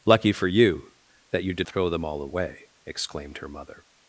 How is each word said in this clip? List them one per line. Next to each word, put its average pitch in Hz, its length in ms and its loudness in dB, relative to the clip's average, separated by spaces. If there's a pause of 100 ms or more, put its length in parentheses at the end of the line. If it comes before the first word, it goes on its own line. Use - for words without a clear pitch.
"Lucky 110 260 6
for 98 160 -2
you 92 440 4 (400)
that 90 120 -2
you 92 120 -4
did 90 140 -4
throw 92 220 -2
them 82 160 -4
all 73 180 -8
away!" 71 460 -8 (180)
exclaimed 73 520 -10
her 73 100 -14
mother. 73 360 -18 (240)